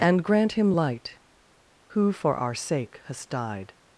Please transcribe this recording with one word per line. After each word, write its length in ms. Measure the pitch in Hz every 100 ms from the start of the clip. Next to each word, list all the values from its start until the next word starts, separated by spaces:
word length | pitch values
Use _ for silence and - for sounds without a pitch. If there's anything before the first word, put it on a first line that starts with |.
And 220 | 175 180
grant 300 | 170 214 220
him 180 | - 208
light, 500 | 170 151 120 - - _ _ _ _ _ _ _
who 240 | 214 202
for 240 | 190 156 131
our 180 | 123
sake 460 | 117 - 151 113 - -
hast 220 | 131 -
died!" 440 | 131 113 101 98 _ _